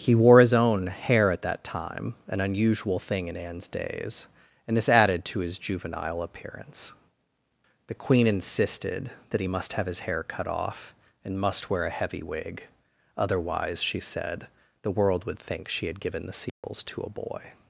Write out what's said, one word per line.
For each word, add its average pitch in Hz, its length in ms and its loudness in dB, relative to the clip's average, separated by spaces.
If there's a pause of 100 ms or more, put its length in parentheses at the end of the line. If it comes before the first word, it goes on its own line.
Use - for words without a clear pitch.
He 120 140 4
wore 120 240 12
his 120 120 8
own 113 360 4
hair 104 420 2
at 87 140 -2
that 90 200 -4
time, 98 520 -8 (120)
an 98 140 -4
unusual 98 580 0
thing 92 300 -4
in 85 80 -8
Anne's 87 320 -10
days, - 600 -8 (380)
and 113 80 0
this 113 140 2
added 104 380 6
to - 140 -4
his 87 180 -4
juvenile 85 640 -6
appearance. - 720 -12 (920)
The - 80 -8
Queen 123 320 4
insisted 95 840 0 (180)
that 101 140 -2
he 95 60 -2
must 92 280 -4
have 95 140 -2
his 87 140 -6
hair 82 220 -4
cut - 240 -8
off 85 460 -6 (320)
and 98 160 -4
must 98 300 -2
wear 87 140 0
a 85 120 -6
heavy 87 240 -6
wig; 82 460 -10 (500)
otherwise, 85 680 -2
she - 160 -2
said, 87 500 -6 (320)
the 104 100 -2
world 95 340 2
would 87 140 -6
think 82 300 -8
she - 160 -6
had 87 160 -6
given 85 240 -6
the 90 80 -8
seals - 500 -6
to - 160 -10
a - 100 -8
boy. - 440 -10 (160)